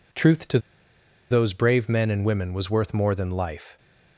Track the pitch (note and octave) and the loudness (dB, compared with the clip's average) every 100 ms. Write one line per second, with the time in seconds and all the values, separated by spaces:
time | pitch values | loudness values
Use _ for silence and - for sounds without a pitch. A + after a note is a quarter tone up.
0 | _ - D#3+ D#3 - B2+ - _ _ _ | _ 2 2 2 0 -2 -2 _ _ _
1 | _ _ _ A#2+ A2+ F#2+ A#2 B2 A2 A2+ | _ _ _ 0 0 2 2 2 0 0
2 | A2 G#2 G#2 G#2 F2+ F#2 F#2 A2 G#2 G#2+ | 0 0 0 -2 -4 -6 -2 -2 0 0
3 | G#2 F#2+ F#2 F#2 F2 D2+ - - _ _ | 0 0 -4 -4 -6 -8 -16 -20 _ _
4 | _ | _